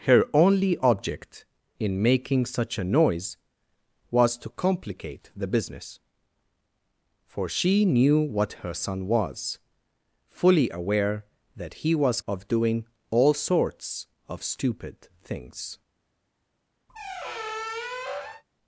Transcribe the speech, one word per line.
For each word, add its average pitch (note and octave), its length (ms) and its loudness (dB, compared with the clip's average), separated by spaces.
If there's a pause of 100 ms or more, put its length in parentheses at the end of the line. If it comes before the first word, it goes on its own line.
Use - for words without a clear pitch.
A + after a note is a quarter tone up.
Her A#2+ 280 8
only F#3 460 4
object - 640 -2 (340)
in G2 220 0
making B2+ 460 2
such - 320 -4
a G2 40 -4
noise G2 540 0 (720)
was A#2+ 300 2
to - 100 -12
complicate F3 840 -6
the G2+ 100 -4
business, F#2+ 540 -4 (1300)
for F#2+ 200 -4
she G3 380 2
knew C#3+ 340 4
what G#2+ 340 -2 (100)
her E2+ 100 -6
son F#2+ 320 -6
was, F#2+ 540 -2 (680)
fully F3 440 2
aware G2+ 540 0 (300)
that F2 300 -10
he D#3+ 80 2
was C#3 340 2
of F#2+ 220 -6
doing A2+ 360 0 (240)
all C3 240 4
sorts - 760 -2 (200)
of - 160 -10
stupid - 640 -6 (140)
things. - 580 -12 (3000)